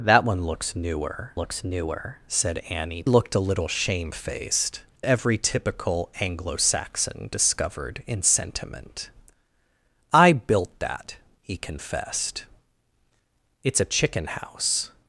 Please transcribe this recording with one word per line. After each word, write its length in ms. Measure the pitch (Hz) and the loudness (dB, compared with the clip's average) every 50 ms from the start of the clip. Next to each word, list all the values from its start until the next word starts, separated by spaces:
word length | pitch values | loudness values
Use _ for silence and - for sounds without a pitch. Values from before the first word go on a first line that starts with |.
"That 240 | 113 107 110 123 - | 6 8 8 8 8
one 180 | 117 98 90 87 | 4 0 0 0
looks 320 | 82 80 - - - - | -2 -4 -4 -6 -6 -4
newer 580 | 87 85 85 80 76 73 - - - 113 - - | -4 -4 -2 -2 -2 -4 -4 -6 -8 -10 -8 -6
looks 300 | 87 85 - - - - | -6 -6 -6 -6 -6 -4
newer," 540 | 92 90 90 82 80 78 78 - 127 - - - | -4 -2 -2 -2 -2 -4 -4 -6 -10 -12 -14 -10
said 320 | - - - - 90 82 - - - | -4 -2 0 0 0 -2 -4 -6 -6
Annie, 380 | 85 82 80 82 85 87 85 | -4 -4 -4 -4 -6 -4 0
looked 280 | 131 120 120 - - - | 6 6 6 4 4 0
a 140 | 101 95 | 0 2
little 220 | 95 95 92 82 78 | 2 0 -2 -2 -2
shamefaced, 1120 | - - - - 98 87 85 78 - - - - 127 - 120 110 - - - - - - - _ _ _ | -2 -2 -2 0 -2 -2 -2 -6 -8 -8 -8 -8 -8 -8 -6 -2 -2 -2 -2 -2 -6 -10 -20 _ _ _
every 380 | - 127 127 117 - 120 113 110 | 2 2 2 4 4 2 2 2
typical 720 | - - - 123 - 104 - - - 101 87 87 85 - - - | 0 -2 -2 0 -2 -2 -6 -2 -2 0 0 0 -2 -4 -4 -4
Anglo 380 | 104 92 87 85 85 82 73 - | -4 -4 -4 -4 -6 -6 -2 0
Saxon 720 | - - - - - - - - - - - - - - | 0 0 0 0 -4 -6 -4 -4 -4 -4 -4 -10 -10 -8
discovered 760 | - - - - - - 78 - - - 69 64 - - - | -2 0 2 2 2 0 -4 -4 -4 -8 -8 -8 -10 -10 -6
in 160 | - 120 95 | -6 -4 0
sentiment. 880 | - - - - - - - - - - - - - - - - - - _ - - - _ _ _ _ _ _ _ _ _ _ _ _ _ _ _ _ | 2 2 2 2 0 -6 -8 -10 -10 -10 -12 -14 -16 -14 -14 -14 -14 -14 _ -20 -20 -20 _ _ _ _ _ _ _ _ _ _ _ _ _ _ _ _
"I 220 | - 156 175 180 160 | 8 10 10 10 8
built 460 | 120 - - 113 98 82 - - _ | 6 4 2 2 2 2 0 -4 _
that," 360 | - 64 64 - - - - - _ _ _ _ | -6 -6 -6 -8 -12 -16 -18 -20 _ _ _ _
he 160 | _ - 95 | _ -8 -8
confessed. 880 | - - - 80 71 - - - 69 - - - - - - - - - - - _ _ _ _ _ _ _ _ _ _ _ _ _ _ _ _ _ _ _ _ _ _ | -8 -6 -10 -10 -10 -8 -6 -6 -6 -4 -4 -6 -4 -6 -6 -8 -10 -14 -14 -20 _ _ _ _ _ _ _ _ _ _ _ _ _ _ _ _ _ _ _ _ _ _
"It's 160 | 135 - - | 0 2 2
a 80 | 98 - | 0 0
chicken 380 | - - - - - 104 78 | 2 0 0 0 0 -4 -4
house. 680 | - - - - - - - - - - - - - - _ _ | -4 -8 -8 -10 -12 -10 -4 -2 -2 -2 -2 -4 -8 -14 _ _